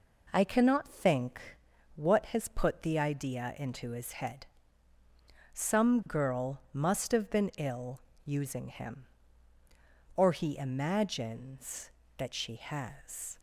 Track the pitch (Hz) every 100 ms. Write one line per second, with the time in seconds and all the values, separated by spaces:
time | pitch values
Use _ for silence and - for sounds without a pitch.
0 | _ _ - 175 202 247 247 277 - -
1 | 190 139 123 - - - _ _ _ -
2 | 151 220 - 226 - - 170 - 165 160
3 | 147 143 135 127 123 - 139 123 123 120
4 | 120 - 120 135 - _ _ _ _ _
5 | - - - - - - - 214 233 240
6 | - 156 139 127 127 139 - 135 160 202
7 | - 233 202 214 196 - 143 123 127 135
8 | - - - 143 139 127 127 - 123 127
9 | 127 _ - - - - - - - -
10 | - - 185 - 160 143 135 131 147 202
11 | 202 - 113 117 127 131 - - - -
12 | - - 131 - - 113 - 147 120 139
13 | - - - -